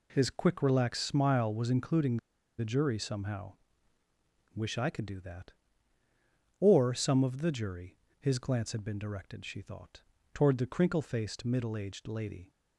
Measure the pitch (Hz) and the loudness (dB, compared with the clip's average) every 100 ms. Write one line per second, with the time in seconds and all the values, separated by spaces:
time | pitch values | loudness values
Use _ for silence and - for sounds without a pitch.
0 | _ 143 123 - 175 - 139 131 120 - | _ 0 0 2 0 2 2 4 2 -2
1 | - 143 139 131 110 107 120 127 - 165 | -2 2 4 4 2 -2 0 0 2 0
2 | 139 117 _ _ _ - 113 127 151 107 | 0 -2 _ _ _ -8 -2 0 0 -2
3 | - 104 101 101 98 - _ _ _ _ | -6 -6 -6 -8 -10 -18 _ _ _ _
4 | _ _ _ _ _ 101 110 - 127 - | _ _ _ _ _ -6 -4 -2 -4 -4
5 | 104 95 92 87 - _ _ _ _ _ | -8 -10 -10 -14 -16 _ _ _ _ _
6 | _ _ _ _ _ _ 196 175 123 127 | _ _ _ _ _ _ 6 8 6 0
7 | - 131 131 131 170 131 104 87 90 _ | 2 4 2 0 -2 -2 -6 -6 -12 _
8 | _ _ 139 123 - 123 113 117 104 104 | _ _ -2 -2 0 -2 -2 -6 -6 -6
9 | 104 101 - 101 - - - 92 92 - | -6 -8 -10 -12 -10 -12 -12 -14 -14 -20
10 | _ _ _ - 143 127 123 - 180 160 | _ _ _ 4 4 4 -2 2 2 2
11 | - 117 107 - 120 127 117 110 98 - | -2 -4 -4 -4 -2 0 0 -4 -6 -8
12 | - 110 107 90 90 _ _ | -8 -6 -6 -8 -16 _ _